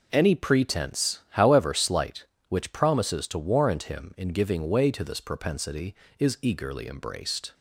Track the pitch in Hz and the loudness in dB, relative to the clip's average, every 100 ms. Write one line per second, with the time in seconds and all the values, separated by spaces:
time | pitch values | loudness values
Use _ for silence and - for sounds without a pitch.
0 | _ 127 202 175 - 135 127 - 71 - | _ 4 4 4 4 2 2 -2 -4 -2
1 | - - _ - 113 143 78 - - 85 | -4 -4 _ 4 6 6 4 -2 0 0
2 | 65 - - _ _ 92 - - 151 139 | -2 -8 -20 _ _ -4 -4 0 2 2
3 | 98 80 - 85 78 127 143 80 - 71 | 0 -4 -4 -6 0 2 2 0 -4 -10
4 | 90 - 92 85 101 87 80 110 139 - | -10 -8 -4 0 0 0 0 2 2 0
5 | 87 - - 76 - 76 - 76 90 - | -6 -8 -8 -6 -4 -4 -6 -6 -8 -12
6 | - _ 143 117 123 85 67 69 58 67 | -20 _ -2 0 -2 -2 -6 -8 -8 -10
7 | - - - - - _ | -10 -8 -6 -8 -8 _